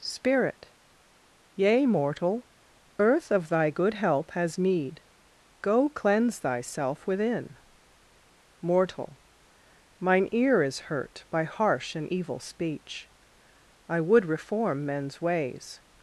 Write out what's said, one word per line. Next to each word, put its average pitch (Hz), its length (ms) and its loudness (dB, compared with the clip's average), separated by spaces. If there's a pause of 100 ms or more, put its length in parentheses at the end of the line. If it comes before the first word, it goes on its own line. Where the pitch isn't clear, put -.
Spirit. - 640 0 (840)
Yea, 220 320 4
mortal, 180 580 0 (540)
earth 240 320 2
of 180 200 0
thy 160 200 2
good 180 240 0
help 170 380 0
has 175 260 -4
need. 180 420 0 (640)
Go 247 280 2
cleanse 220 500 0
thyself 131 680 -4
within. 202 500 -4 (1080)
Mortal. 175 560 0 (800)
Mine 185 320 2
ear 240 320 4
is - 260 -4
hurt - 400 -8
by 165 140 0
harsh 156 520 0
and 156 160 -6
evil 165 300 -4
speech. - 720 -8 (800)
I 170 100 -2
would 190 260 4
reform 156 600 -2
men's 143 360 -6
ways. 165 600 -4 (220)